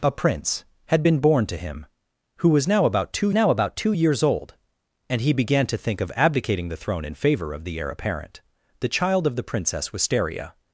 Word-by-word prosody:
A - - +5
prince - - -1 0.2
had 160 -1 +2
been 160 -2 +4
born 150 -5 +4
to - - -6
him, 75 -3 -10 0.5
who 170 - +4
was 150 +2 +4
now 205 -1 +4
about - - 0
two 205 0 0
now 220 -3 +4
about - - +1
two 215 -1 0
years 165 - +2
old, - - 0 0.5
and 125 -3 -1
he 150 +4 +3
began 135 0 +2
to 115 - -2
think 110 -4 -4
of - - -5
abdicating 120 - +1
the 80 - -7
throne 80 -1 -5
in 75 +1 -8
favor 135 - 0
of 75 +2 -11
the 85 -2 -7
Heir 70 - -4
apparent, 70 - -7 0.4
the - - -1
child 185 -2 +1
of 125 - 0
the 125 - -2
Princess 105 -10 -2
Wistaria. - - -1
135 Hz, 210 wpm, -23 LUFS, -, 0.5 s, A